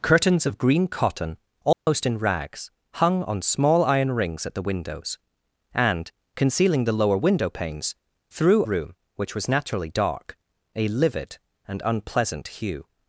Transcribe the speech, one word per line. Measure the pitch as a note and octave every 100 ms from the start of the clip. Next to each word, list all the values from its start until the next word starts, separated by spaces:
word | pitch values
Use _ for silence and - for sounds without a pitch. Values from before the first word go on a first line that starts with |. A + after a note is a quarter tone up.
Curtains | - E3 F#3+ F3+
of | D3 G#2
green | B2 D3+ F#3
cotton, | - G#2+ - D#2+ D#2+ _ _
almost | C#3 D#3+ - D3+
in | B2+ A2+
rags, | G#2 F2 D2 - - _ _
hung | - E3+ F#3
on | - G#2
small | - - C#3+ E3
iron | C3+ C3+ C3+
rings | A#2+ F2+ D#2+
at | -
the | -
windows, | F#2+ F#2 D#2 D2+ - - _ _ _ _ _
and, | - A#2+ F2 E2 _ _
concealing | - C3+ - F#3+ D3
the | A2+
lower | A2 G#2+ G2
window | D#3 G3 F#2
panes, | - E2+ D2+ - - _ _ _
threw | - D#3+ A3
room, | A2 F#2 D#2 - _ -
which | G2+
was | G#2+ A2
naturally | C3+ - G#2 E2
dark, | G#2+ F#2+ C#2 - - _ _ _ A2+
a | G#2+
livid | A2+ D#3 F2 C#2 - _ _ -
and | G2
unpleasant | A2+ A2+ - B2+ A2+ D2+ -
hue. | - G#2+ D2 - _